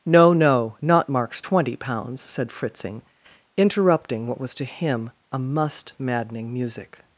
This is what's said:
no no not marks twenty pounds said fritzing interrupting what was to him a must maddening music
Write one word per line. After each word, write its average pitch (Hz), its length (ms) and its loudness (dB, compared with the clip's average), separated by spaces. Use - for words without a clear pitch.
no 170 280 8
no 135 480 4
not 165 280 2
marks 123 320 -2
twenty 139 360 0
pounds 123 460 -8
said - 320 -8
fritzing - 500 -10
interrupting 180 680 2
what 123 120 -6
was 131 160 -8
to 143 100 -6
him 123 460 -4
a 135 60 -6
must 147 600 -4
maddening 117 540 -6
music 120 480 -8